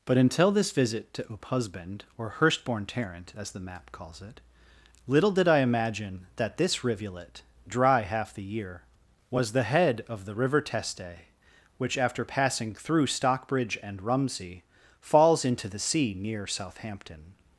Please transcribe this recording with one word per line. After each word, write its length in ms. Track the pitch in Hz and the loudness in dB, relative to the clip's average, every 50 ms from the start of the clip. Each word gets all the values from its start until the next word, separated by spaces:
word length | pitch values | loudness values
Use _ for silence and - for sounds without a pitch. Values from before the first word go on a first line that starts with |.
| _ | _
But 120 | - 131 | 4 6
until 340 | 127 127 123 - - 170 202 | 6 6 6 6 6 4 4
this 200 | 202 208 196 - | 6 2 0 2
visit 420 | - 143 131 113 113 107 - _ - | 2 2 2 2 0 -6 -8 _ -10
to 100 | - 120 | -12 -10
Uphusband 760 | - 110 98 - - 131 127 117 101 87 92 85 90 101 101 - _ _ | -10 -12 -14 -8 -4 -2 -2 -2 -4 -8 -12 -12 -12 -12 -12 -14 _ _
(or 200 | - 113 107 - - | -10 -10 -10 0 2
Hurstbourne 480 | 156 160 151 - - - 120 107 101 | 2 2 2 0 -4 -4 -4 -4 -4
Tarrant, 460 | - - 123 117 92 87 87 90 - - | -6 -6 -6 -6 -6 -8 -14 -16 -16 -14
as 140 | 107 101 - | -12 -12 -10
the 80 | - 104 | -10 -10
map 320 | 92 90 90 87 - - | -12 -10 -12 -14 -16 -18
calls 280 | - - 90 82 82 - | -16 -16 -16 -16 -16 -16
it), 220 | 95 104 - - _ _ _ _ _ - - - _ _ _ _ _ | -18 -18 -18 -20 _ _ _ _ _ -20 -20 -20 _ _ _ _ _
little 240 | - 131 151 170 214 | 2 4 4 4 6
did 160 | 185 185 180 | 4 4 6
I 120 | 170 160 143 | 6 6 6
imagine 680 | 135 123 120 117 113 113 107 101 107 98 92 92 92 - _ | 6 4 2 2 0 -2 -4 -6 -8 -8 -10 -12 -14 -16 _
that 200 | - 117 104 - | -4 -4 -4 0
this 260 | - 165 180 - - - | -2 -2 0 0 -2 -2
rivulet, 600 | 123 113 98 107 101 90 87 87 - _ - _ _ _ _ _ | -2 -2 -2 -6 -10 -10 -12 -16 -16 _ -20 _ _ _ _ _
dry 340 | - 98 123 127 131 135 123 | -6 0 4 6 6 6 4
half 320 | 107 87 110 113 104 - - | 2 0 -2 -2 -4 -4 -8
the 100 | 110 98 | -12 -10
year, 400 | 98 104 113 104 92 87 87 _ _ _ _ _ _ _ _ _ _ | -6 -6 -6 -6 -8 -12 -16 _ _ _ _ _ _ _ _ _ _
was 220 | 127 131 123 110 | 0 0 0 2
the 120 | 110 131 117 | 2 0 0
head 400 | 101 135 165 180 156 117 107 - | 4 4 4 4 4 2 -2 -6
of 160 | - 117 101 95 | -10 -10 -10 -8
the 100 | 104 104 | -8 -4
river 280 | 107 131 127 143 151 | -2 0 2 2 0
Teste, 640 | 147 - - 110 98 - - - 95 87 87 85 - _ _ _ _ _ _ _ _ _ _ | 0 0 -6 -4 -4 -6 -10 -10 -12 -14 -14 -16 -20 _ _ _ _ _ _ _ _ _ _
which, 220 | _ 127 120 - | _ -4 -2 0
after 260 | 135 127 120 - - 117 | 0 0 0 0 -2 -6
passing 500 | - - 135 139 127 - - 117 110 98 | -2 2 2 2 2 2 -2 -6 -6 -8
through 340 | - - - 156 165 143 | -10 -4 0 2 2 2
Stockbridge 720 | 120 - - - 127 131 131 - - 135 131 120 101 - - - | 2 0 0 2 2 0 0 -2 -4 -2 -2 -2 -2 -6 -8 -8
and 180 | 101 101 92 | -10 -10 -8
Rumsey, 600 | 95 113 127 135 139 123 - - 95 87 90 90 _ _ _ _ _ _ _ _ | -2 0 0 0 0 -2 -4 -8 -10 -12 -12 -16 _ _ _ _ _ _ _ _
falls 440 | _ - - 151 156 165 165 151 - | _ 4 6 8 8 8 6 4 2
into 240 | 127 123 - - | 0 -2 -2 -4
the 120 | 101 101 104 | -8 -8 -6
sea 360 | - - - 160 139 110 95 | -6 -2 0 0 0 0 -2
near 280 | 90 98 110 110 104 98 | -4 -6 -6 -6 -6 -6
Southampton. 880 | - - - 101 90 - - - 110 101 95 - - 85 78 76 85 98 _ _ _ _ | -6 -6 -8 -8 -10 -12 -12 -12 -10 -10 -12 -14 -16 -18 -18 -18 -20 -20 _ _ _ _